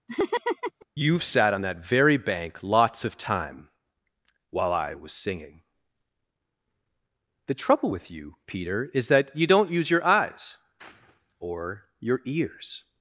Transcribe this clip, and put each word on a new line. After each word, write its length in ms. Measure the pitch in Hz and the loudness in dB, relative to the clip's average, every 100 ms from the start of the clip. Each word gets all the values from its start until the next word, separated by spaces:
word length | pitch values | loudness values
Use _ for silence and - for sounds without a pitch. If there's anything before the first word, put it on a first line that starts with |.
| - 240 349 480 480 - 466 _ _ - | -8 -2 -2 0 -2 -4 -8 _ _ -2
You've 240 | 143 170 | 0 0
sat 300 | - 127 107 | 2 2 4
on 80 | 98 | 2
that 240 | 95 85 | -4 -6
very 320 | 85 123 147 143 | 0 4 4 4
bank 440 | 110 90 82 - | 0 -4 -6 -10
lots 420 | 95 110 117 - | 2 4 4 0
of 140 | 113 - | -6 -6
time 500 | - 98 76 65 73 _ _ _ _ _ _ _ _ | -2 -2 -2 -12 -20 _ _ _ _ _ _ _ _
while 220 | 87 92 | -2 0
I 220 | 87 73 | 0 -2
was 180 | 76 76 | -8 -8
singing. 500 | - 104 90 76 78 _ _ _ _ _ _ _ _ _ _ _ _ _ _ _ _ _ _ - | -4 -4 -6 -12 -20 _ _ _ _ _ _ _ _ _ _ _ _ _ _ _ _ _ _ -8
The 80 | 131 | -4
trouble 340 | - 277 226 | 2 2 2
with 240 | 90 - | -4 -8
you, 240 | 82 73 - - | -14 -14 -18 -10
Peter, 440 | 95 87 101 135 | -8 -4 -4 -2
is 140 | 135 117 | -2 4
that 260 | 139 135 | 4 4
you 140 | 151 160 | -2 4
don't 240 | 190 190 | 4 4
use 180 | 170 160 | 0 2
your 140 | 170 | 2
eyes 540 | 170 202 127 - - - _ _ - - _ _ _ _ | 4 2 2 -8 -14 -16 _ _ -20 -20 _ _ _ _
or 460 | 87 85 85 104 _ _ | -8 -6 -8 -10 _ _
your 180 | 113 127 127 | -2 -2 -2
ears." 580 | 156 120 - - - _ _ | -4 -4 -6 -12 -12 _ _